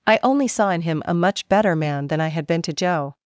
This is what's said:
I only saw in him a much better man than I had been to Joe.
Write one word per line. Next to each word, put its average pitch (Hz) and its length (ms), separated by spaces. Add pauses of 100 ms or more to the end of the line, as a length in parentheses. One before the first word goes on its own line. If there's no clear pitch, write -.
I 220 160
only 269 240
saw 208 240
in 170 100
him 160 240
a 175 80
much 175 340
better 196 280
man 147 320
than 156 120
I 160 100
had 156 180
been 170 160
to 160 100
Joe. 156 420 (200)